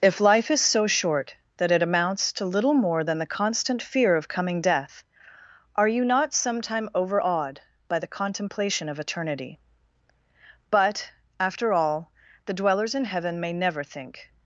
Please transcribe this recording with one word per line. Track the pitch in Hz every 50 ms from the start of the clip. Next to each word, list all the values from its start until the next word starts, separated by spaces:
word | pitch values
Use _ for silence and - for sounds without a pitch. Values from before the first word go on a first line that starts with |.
If | - 196 180 -
life | 208 202 208 226 226 -
is | 311 -
so | - - - 220 214
short | 208 - - - 175 151 143 131 - - _ _ _ _
that | - 180 170
it | 175 165 170
amounts | 170 175 175 175 180 196 190 - - -
to | - 208
little | 185 180 202 214 277 302
more | 277 214 175 165 160 156
than | 160 160 160
the | 160
constant | - - - 202 220 226 - - - 254 233 -
fear | - - 269 247 196 170
of | 160 151
coming | - - 185 180 180 175 175
death, | 165 185 170 139 143 - - - _ _ _ _ - - - - - - - - _ _ _
are | - 208
you | 220 226 247 247
not | 247 247 262 311 294 -
sometime | - - 254 233 233 220 - 220 226 220 208 -
overawed | 180 185 185 202 202 - 185 175 160 147 135 143 - _ _ _ _ _
by | _ 175 165
the | -
contemplation | - - - 196 196 196 - 208 196 - - 202 202 - - 160 151
of | 147 147
eternity? | 151 - - 175 165 160 147 135 131 - 160 _ _ _ _ _ _ _ _ _ _ _ _ _ _ _ _ _ - - - _ _ _
But, | - 202 190 208 214 - - - _ _ _ _ _ _
after | 190 190 185 - 240 226
all, | 196 170 160 151 151 156 165 _ _ _ _ _ - _ _
the | - 190
dwellers | 180 196 202 190 202 220 226 233
in | 277 262
heaven | 202 190 180 170 175 170 170
may | 170 170 170
never | 175 185 180 160 151 143
think. | _ - 147 131 - - - - _ _ _ _